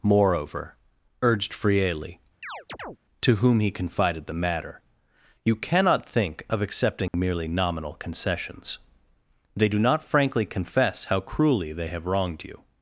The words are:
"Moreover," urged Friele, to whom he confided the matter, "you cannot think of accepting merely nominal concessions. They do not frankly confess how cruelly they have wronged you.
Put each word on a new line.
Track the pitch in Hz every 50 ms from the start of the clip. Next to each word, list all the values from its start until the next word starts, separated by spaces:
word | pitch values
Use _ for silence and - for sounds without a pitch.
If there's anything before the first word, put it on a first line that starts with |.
"Moreover," | - 101 101 104 101 95 90 80 73 73 - 80 78 78 - _ _ _ _ _ _ _ _ _
urged | - 120 117 104 - -
Friele, | - - - 104 101 98 95 90 85 78 76 78 90 _ _ _ _ _ - - - 587 - - - - - - 156 _ _ _ _ _
to | - 131 117
whom | 95 117 123 120 110
he | 107 101
confided | 92 - 92 85 - - 98 90 85 80 76
the | -
matter, | 80 82 87 87 85 80 - 78 - - _ _ _ _ _ _ _ _ _ _ _ _ _
"you | 113 113
cannot | - - - 165 180 196 185 156 123 - -
think | - 120 104 82 78 - - -
of | 117 101
accepting | 104 98 - - - 110 - - 98 90 - 87
merely | 92 92 90 85 82
nominal | 80 82 92 92 87 85 80 78 73
concessions. | 76 - - 85 80 - - 101 87 82 - - - - - - - - _ _ _ _ _ _ _ _ _ _ _ _ _ _ _
They | 104 107 104
do | 104 104
not | 107 120 147 156 -
frankly | - - 147 139 135 - 120 107
confess | - - 101 87 - - 131 127 101 - - -
how | - 98 98
cruelly | - - - - 156 151 135 101 85 76 78
they | 82 82 78
have | 82 85 80
wronged | 90 95 98 95 90 82 78 -
you. | - - - _ _ _ _